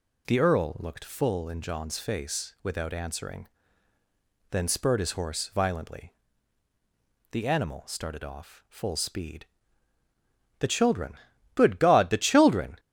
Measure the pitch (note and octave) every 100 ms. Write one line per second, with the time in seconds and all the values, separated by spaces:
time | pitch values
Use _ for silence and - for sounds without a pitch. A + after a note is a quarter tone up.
0 | _ _ - A#2+ E3+ C3 D#2 E2+ E2 -
1 | - - C#3 F#2 E2 E2 D#2+ D#2 D#2 -
2 | - G2 C#2+ - - _ G2 F2 E2 E2+
3 | E2+ - G1+ G1+ F#2 _ _ _ _ _
4 | _ _ _ _ _ F#2+ F2 - C3+ A#2+
5 | E2+ - E2 D#2 - - F#2+ E2+ - -
6 | E2+ _ _ _ _ _ _ _ _ _
7 | _ _ _ A#2 A2+ D#3 F2+ C2+ - -
8 | D#2+ D#2 C#2+ C#2 - - _ - A2 D#2
9 | - - D#2+ D#2 - _ _ _ _ _
10 | _ _ _ _ _ _ C3+ - A#3+ C3+
11 | C#2 - - _ _ - A#3 F#2 E3+ C#3
12 | F2+ G#2+ - C#4 D#4 G#2+ B1+ - _